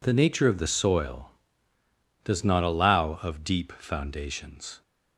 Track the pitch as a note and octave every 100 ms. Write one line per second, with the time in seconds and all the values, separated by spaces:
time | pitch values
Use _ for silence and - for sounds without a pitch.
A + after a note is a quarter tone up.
0 | - A#2+ D#3+ - C3 F2+ D#2+ - G2+ F2+
1 | C#2 B1 - _ _ _ _ _ _ _
2 | _ _ - F#2+ G2+ F2+ F2 E2 F#2+ F#2+
3 | D#2 D#2+ F2 D2+ D#2 F#2 F2 - - D#2
4 | C#2+ D2 D2 - D2 C#2+ - - _ _
5 | _